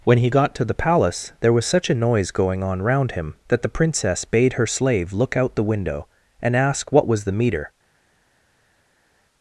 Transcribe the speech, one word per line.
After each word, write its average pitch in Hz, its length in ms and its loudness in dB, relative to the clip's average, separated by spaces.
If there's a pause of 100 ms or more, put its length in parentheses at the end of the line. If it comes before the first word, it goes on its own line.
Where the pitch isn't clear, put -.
When 120 140 4
he 120 140 2
got 139 240 2
to 127 100 -2
the 107 80 -4
palace 151 580 0 (100)
there 117 120 4
was 117 100 2
such - 240 0
a 160 80 2
noise 117 360 0
going 95 320 0
on 95 180 -2
round 127 300 0
him 80 240 -6 (140)
that 120 140 0
the - 120 -4
Princess 147 480 0
bade 120 300 2
her 120 120 0
slave 107 460 -2
look 104 240 -2
out 127 200 -2
the 107 160 0
window 85 360 -4 (340)
and 120 140 0
ask 135 380 -2
what 147 120 4
was 107 200 -2
the 95 80 -2
meter. 101 400 -2 (1700)